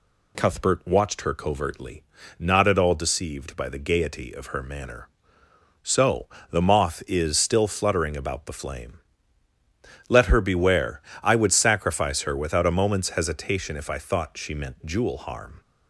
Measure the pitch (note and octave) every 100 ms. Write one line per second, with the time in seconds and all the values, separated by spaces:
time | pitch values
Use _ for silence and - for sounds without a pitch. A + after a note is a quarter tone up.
0 | _ _ _ - G2+ - F#2+ F2+ - F#2+
1 | G#2 - - C#2 D2+ C#2+ C#2+ - B1+ -
2 | _ _ - - E2+ F#2+ G2+ F#2+ F2+ E2+
3 | E2 - E2 C#2+ C2+ - C2 C#2 D2+ E2+
4 | D2+ - B1 - C#2 C#2 C2+ C#2+ B1+ A#1
5 | - _ _ _ _ _ _ _ - -
6 | C3 C2+ - - - E2+ F2+ G#2 F2 -
7 | - F2+ D#2+ D2 - A2+ G#2 - G#2 F#2+
8 | D2+ C#2+ C#2 C2 - - C#2 C2 A#1 -
9 | _ _ _ _ _ _ _ _ - -
10 | _ B2 - B2 G2 F2+ F#2 F2+ A#1+ -
11 | - - - A2+ G#2 - A2+ G#2 - -
12 | D2 C#2+ - C#2 D#2 F2+ E2+ E2+ G2+ G2+
13 | F#2 - E2+ E2 - G2 - D2 C#2+ C#2
14 | - F#2 D2+ - - D2+ C#2 - D#2+ F#2
15 | A2 B1 - A#1 G1+ - _ _